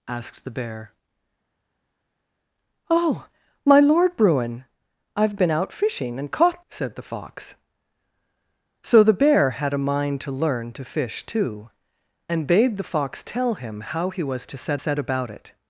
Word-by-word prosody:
asked 120 -1 -9
the - - -9
Bear. 115 -2 -8 2.0
"Oh! 335 0 +1 0.4
My 285 -1 +9
Lord 340 +5 +5
Bruin, 130 - +2 0.5
I've 210 0 +1
been 180 -4 +2
out 160 +5 -1
fishing 130 - -2
and 140 +1 -7
caught," 350 +2 +3
said - - -7
the - - -11
Fox. - - -11 1.3
So 225 -3 +8
the 220 +1 +6
Bear 280 - +4
had 140 +1 -3
a 140 0 -1
mind 140 0 -1
to 140 - -5
learn 130 -5 -2
to 135 - -10
fish 130 -2 -5
too, 115 - -4 0.6
and 165 -3 -2
bade 215 +5 +4
the 195 - -7
Fox 145 -4 -3
tell 245 -1 -2
him 110 - -10
how 165 +10 -3
he 185 -2 -5
was 130 -3 -5
to 140 - -7
set 145 +1 -3
set 145 +1 -3
about 130 -3 -3
it. 105 - -16
145 Hz, 155 wpm, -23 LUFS, 130-215 Hz, 2.0 s, My